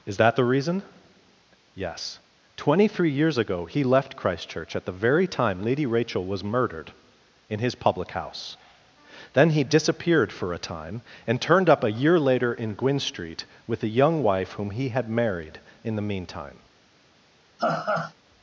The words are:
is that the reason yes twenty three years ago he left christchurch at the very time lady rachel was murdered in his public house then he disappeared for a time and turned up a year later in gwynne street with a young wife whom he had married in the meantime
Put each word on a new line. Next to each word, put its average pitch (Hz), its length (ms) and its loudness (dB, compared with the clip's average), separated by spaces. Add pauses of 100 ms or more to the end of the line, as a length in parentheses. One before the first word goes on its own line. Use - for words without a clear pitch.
is 101 140 -8
that 113 180 6
the 127 100 4
reason 139 360 0 (920)
yes - 440 -10 (380)
twenty 180 300 4
three 175 240 0
years 147 260 0
ago 95 280 -2
he 139 180 -2
left 131 340 2
christchurch - 580 -6
at - 120 -6
the 92 120 -10
very 143 280 2
time 104 360 -2
lady 135 220 0
rachel 113 400 -2
was 95 180 -6
murdered 101 500 -4 (560)
in 107 100 -4
his 117 160 -2
public 92 360 0
house - 460 -10 (760)
then 156 180 6
he 151 120 2
disappeared 156 680 2
for 90 220 -6
a 82 60 -8
time 85 440 -10 (240)
and 113 120 0
turned 175 300 4
up 139 140 6
a 110 80 2
year 147 280 2
later 127 340 2
in 110 200 -4
gwynne 135 260 0
street - 460 -8 (220)
with 113 160 -4
a 110 140 -2
young 147 280 4
wife 95 300 0
whom 101 180 -6
he 127 180 -6
had 113 200 -4
married 98 500 -2 (240)
in 113 140 -4
the 104 40 -4
meantime 87 580 -8 (1800)